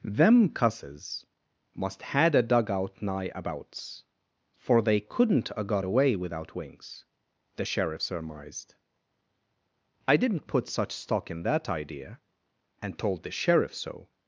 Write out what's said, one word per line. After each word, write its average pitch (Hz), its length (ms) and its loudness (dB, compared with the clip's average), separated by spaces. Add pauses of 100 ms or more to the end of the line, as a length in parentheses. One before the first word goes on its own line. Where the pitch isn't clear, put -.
"Them 196 460 6
cusses - 760 -4 (480)
must 95 260 -4
had 151 320 2
a 131 80 6
dugout 110 600 0
nigh 95 320 -2
abouts, - 680 -8 (540)
for 117 240 4
they 107 180 4
couldn't 208 560 2
'a' 110 80 -2
got 101 220 0
away 117 320 4
without 85 400 -6
wings," - 480 -10 (540)
the 98 80 -2
sheriff 85 400 -2
surmised. 78 760 -8 (1300)
I 139 80 6
didn't 202 320 0
put 123 200 0
such - 220 -2
stock - 400 -4
in 82 140 -8
that 143 240 -2
idea, 78 500 -6 (640)
and 101 160 -8
told 95 240 -2
the - 80 -10
sheriff - 440 0
so. - 340 -12 (200)